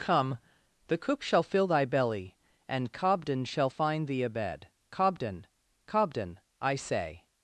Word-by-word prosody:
"Come, 135 -8 +2 0.5
the 165 - +2
cook 280 +10 -1
shall 175 -5 +4
fill 195 +2 +3
thy 150 -5 +4
belly 110 -8 0 0.3
and 130 -3 -2
Cobden 155 - +1
shall 130 +3 +1
find 155 +3 0
thee 130 -2 -1
a 125 - 0
bed. 115 -1 -5 0.2
Cobden! 130 - 0 0.4
Cobden, 140 - 0 0.2
I 135 +1 +2
say!" 135 - -4
135 Hz, 145 wpm, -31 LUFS, 125-170 Hz, 0.5 s, shall